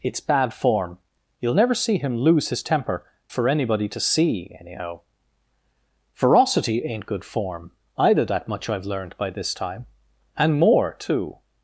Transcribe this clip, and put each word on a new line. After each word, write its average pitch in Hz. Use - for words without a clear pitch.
It's 117
bad 135
form. 95
You'll 120
never 233
see 220
him 123
lose 147
his -
temper 123
for 120
anybody 113
to 107
see 143
anyhow. 87
Ferocity 127
ain't 113
good 95
form, 87
either 160
that 98
much 104
I've 98
learned 95
by 98
this 95
time, 98
and 151
more, 151
too. 107